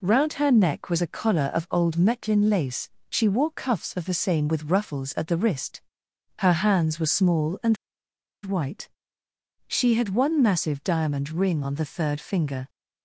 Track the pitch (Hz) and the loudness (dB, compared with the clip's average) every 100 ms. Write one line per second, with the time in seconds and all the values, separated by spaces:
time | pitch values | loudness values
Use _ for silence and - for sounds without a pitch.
0 | 185 240 302 - 294 233 180 - - 170 | 2 2 2 0 4 4 4 0 -2 -2
1 | 165 - 226 175 139 - 170 175 170 165 | -2 -2 0 2 0 -2 -2 0 2 2
2 | 185 240 - 208 208 202 135 - - - | 2 0 0 2 2 2 -2 -6 -12 -18
3 | _ - 220 202 311 - 269 202 - - | _ 0 0 2 -2 -2 -2 -2 -2 -8
4 | 170 175 - 160 147 156 151 190 208 139 | -4 -4 0 0 0 -2 0 -2 -2 -8
5 | 135 - 165 170 214 139 - - _ _ | -6 -6 -2 0 0 -2 -8 -14 _ _
6 | _ _ _ - 185 165 208 190 160 156 | _ _ _ 0 2 4 2 2 2 0
7 | 160 - 180 165 151 190 233 220 _ _ | -2 2 2 2 0 -2 0 -2 _ _
8 | _ _ _ _ 190 190 135 - - _ | _ _ _ _ -4 -2 -4 -8 -16 _
9 | _ _ _ _ _ _ _ - 247 226 | _ _ _ _ _ _ _ -2 2 2
10 | 208 202 285 320 226 180 160 143 - 165 | 0 0 2 2 2 2 -2 -2 0 0
11 | 156 143 143 160 190 160 139 143 151 - | 0 0 -2 -2 0 0 -2 -4 -4 -2
12 | 151 147 - 190 147 131 131 _ _ _ | -2 -2 -2 -2 -2 -4 -8 _ _ _